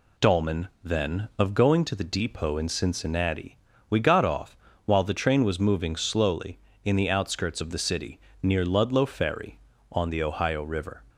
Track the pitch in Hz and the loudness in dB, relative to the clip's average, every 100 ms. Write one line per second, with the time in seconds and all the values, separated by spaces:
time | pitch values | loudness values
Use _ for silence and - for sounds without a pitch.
0 | _ _ 113 87 80 80 92 _ 82 82 | _ _ 4 4 2 -2 -6 _ -4 -2
1 | 73 87 107 - 98 104 127 165 160 104 | -2 -4 -6 -2 0 4 4 4 0 -4
2 | 87 98 117 - 78 76 80 - 92 87 | -4 -4 -4 -4 -4 -2 -4 -2 -2 -2
3 | 80 85 85 78 - _ _ _ _ 110 | -4 -2 -2 -4 -10 _ _ _ _ 2
4 | 113 180 101 71 - - _ _ - 98 | 4 4 2 -2 -6 -20 _ _ 2 2
5 | 95 92 131 139 110 87 101 95 85 80 | 2 0 2 2 2 2 0 2 -2 -4
6 | - 110 104 82 - - _ _ 104 98 | -2 2 2 0 -8 -14 _ _ -2 0
7 | 95 98 95 - 85 - 80 82 - 82 | 2 0 -2 -4 -6 -6 -8 -6 -4 -4
8 | - - - - 95 95 90 98 117 131 | -6 -16 -20 -4 0 2 2 2 4 2
9 | 135 - 78 - - - - _ _ - | 0 -2 -4 -4 -12 -18 -20 _ _ -2
10 | 85 80 78 - 85 78 76 80 73 - | -2 -2 -2 -2 -2 -2 -4 -6 -8 -16
11 | - | -20